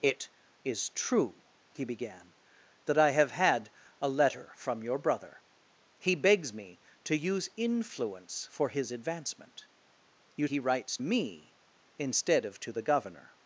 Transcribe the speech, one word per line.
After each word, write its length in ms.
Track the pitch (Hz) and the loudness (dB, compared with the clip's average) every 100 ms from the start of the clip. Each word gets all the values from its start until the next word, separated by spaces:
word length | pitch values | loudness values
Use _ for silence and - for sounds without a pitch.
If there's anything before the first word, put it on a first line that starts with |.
'It 280 | 139 127 - _ _ _ | 2 0 -10 _ _ _
is 260 | 135 110 - | -6 -6 -6
true,' 540 | - - 240 120 - _ _ _ | -8 0 0 0 -6 _ _ _
he 80 | - | -10
began, 500 | 123 113 113 90 - _ _ _ _ _ | -8 -6 -8 -10 -20 _ _ _ _ _
'that 120 | - 151 | 0 4
I 140 | 151 | 6
have 200 | 139 139 | 6 2
had 380 | 147 180 123 107 - - _ | 4 4 4 -2 -20 -20 _
a 80 | 139 | -2
letter 440 | 135 139 127 - | 4 4 4 -16
from 280 | - - 113 | -8 -4 -4
your 140 | 113 131 | -2 0
brother. 440 | 156 117 87 - _ _ _ _ _ _ | 0 0 -4 -20 _ _ _ _ _ _
He 180 | 185 | -2
begs 380 | 170 180 208 143 | 2 4 4 2
me 260 | 107 95 87 - _ | -10 -14 -18 -20 _
to 140 | - 156 | -2 -2
use 320 | 170 196 - - | 0 -2 -4 -4
influence 920 | 233 233 220 - 113 92 92 - - | -2 -2 -4 -4 -6 -6 -12 -12 -12
for 200 | - 143 | -2 0
his 220 | 143 117 | 0 -4
advancement. 760 | 120 120 170 143 - - - - _ _ _ _ _ _ | -6 -6 -6 -8 -12 -18 -20 -20 _ _ _ _ _ _
You 120 | - | -4
he 160 | 147 143 | -2 0
writes 380 | 127 127 - - | 0 0 -2 -6
me 540 | 135 240 131 80 - _ _ _ _ - | 0 0 0 -8 -20 _ _ _ _ -6
instead 460 | 135 - - 151 | -2 0 4 2
of 140 | 104 - | 2 -8
to 120 | - | -8
the 100 | 113 | -4
Governor. 520 | 110 143 98 80 64 - | 0 0 0 -16 -20 -20